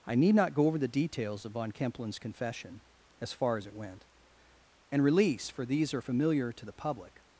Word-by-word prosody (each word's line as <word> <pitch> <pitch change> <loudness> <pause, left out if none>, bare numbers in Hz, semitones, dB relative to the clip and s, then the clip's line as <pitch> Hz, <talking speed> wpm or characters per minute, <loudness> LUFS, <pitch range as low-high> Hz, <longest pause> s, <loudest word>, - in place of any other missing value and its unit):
I 115 - -3
need 175 - +7
not 200 -4 +5
go 150 +1 +5
over 160 0 +2
the 135 -4 0
details 120 -6 -3
of 115 - -9
Von 115 -2 -4
Kempelen's 115 -2 -5
confession 115 +1 -8 0.4
(as - - -6
far 120 -4 0
as 105 -1 -10
it 100 - -16
went) 105 -3 -13 0.9
and 140 0 +3
release, 175 +8 +4
for 130 - -7
these 145 +3 0
are 135 - -2
familiar 130 +1 +1
to - - -16
the - - -12
public. - - -8
125 Hz, 205 wpm, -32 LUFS, 115-145 Hz, 0.9 s, need